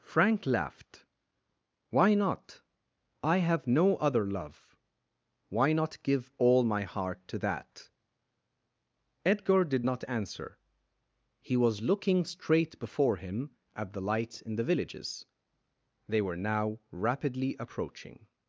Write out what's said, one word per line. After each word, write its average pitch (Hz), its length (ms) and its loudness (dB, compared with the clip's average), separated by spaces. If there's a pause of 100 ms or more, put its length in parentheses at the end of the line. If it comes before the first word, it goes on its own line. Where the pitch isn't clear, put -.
Frank 202 440 2
laughed. - 600 -4 (840)
"Why 190 260 4
not? - 460 -2 (640)
I 165 140 2
have 170 280 0
no 165 320 4
other 127 280 2
love, 90 500 -8 (720)
why 123 240 2
not 156 320 -2
give 135 340 0
all 123 260 6
my 107 200 0
heart 95 460 -6
to 110 100 -6
that?" 90 500 -6 (1400)
Edgar 190 400 2
did 131 220 0
not 127 240 -2
answer; 107 500 -6 (840)
he - 160 -4
was 113 260 2
looking 180 420 2
straight - 540 -2
before 120 380 0
him 95 360 -6 (240)
at 101 180 -8
the 101 80 -6
lights 110 400 -4
in 110 160 -6
the 117 80 -2
villages - 640 -6 (800)
they 107 140 0
were 92 160 -2
now 107 420 -2 (120)
rapidly 127 680 -4
approaching. - 680 -10 (220)